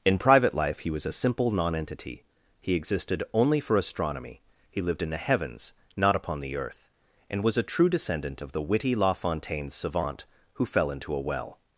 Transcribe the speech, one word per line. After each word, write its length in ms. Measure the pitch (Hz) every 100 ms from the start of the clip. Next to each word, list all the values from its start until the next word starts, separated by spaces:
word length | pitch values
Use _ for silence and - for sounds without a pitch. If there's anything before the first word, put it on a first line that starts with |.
In 140 | 98 95
private 380 | 131 135 123
life 240 | 71 73 73
he 100 | 82
was 160 | 78
a 60 | -
simple 400 | - 127 120 120
nonentity; 720 | 98 85 80 78 - - 62 _ _ _ _
he 140 | -
existed 500 | 87 78 95 - 90 -
only 260 | 110 131 151
for 180 | - 107
astronomy; 640 | - - 80 69 62 - _ _ _
he 100 | -
lived 220 | 87 82
in 80 | 80
the 60 | 78
heavens, 560 | - 123 73 57 - _ _ -
not 180 | 98
upon 240 | 98 - 76
the 160 | 67
earth; 300 | 69 65 - _ _ _ _ _
and 140 | 101
was 140 | 110 113
a 60 |
true 240 | 104 - 175
descendant 520 | 170 - 80 71 67
of 120 | 71
the 80 | 80
witty 340 | 76 110 131
La 180 | 117 95
Fontaine's 640 | 92 90 80 - 76 71
savant 500 | - 82 82 73 - - _ _
who 120 | -
fell 260 | 127 98 76
into 220 | 69 -
a 60 | 73
well. 380 | 69 67 60 - _